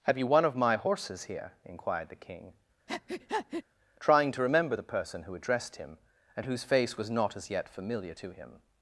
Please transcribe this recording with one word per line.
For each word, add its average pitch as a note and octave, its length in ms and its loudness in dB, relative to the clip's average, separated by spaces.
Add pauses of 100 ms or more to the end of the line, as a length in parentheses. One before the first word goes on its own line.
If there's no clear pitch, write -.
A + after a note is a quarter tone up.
Have C3 120 4
you C3 80 2
one D3+ 200 6
of C#3 100 0
my A#2+ 220 4
horses C#3+ 480 -2
here?" - 260 -8 (120)
inquired E2+ 460 -6
the - 60 -16
king, F2 380 -16 (1500)
trying D3 320 6
to B2+ 120 -2
remember C#3+ 320 4
the G#2 100 -4
person F2+ 400 -4
who F#2 100 -10
addressed A#2 440 -2
him, D#2 200 -12 (380)
and A#2 80 -6
whose B2+ 220 -4
face B2+ 340 2
was G#2+ 140 -4
not A2+ 240 2
as G2 120 -10
yet F#2 200 -2
familiar F#2+ 460 -6
to F#2 180 -10
him. C#2+ 300 -16 (200)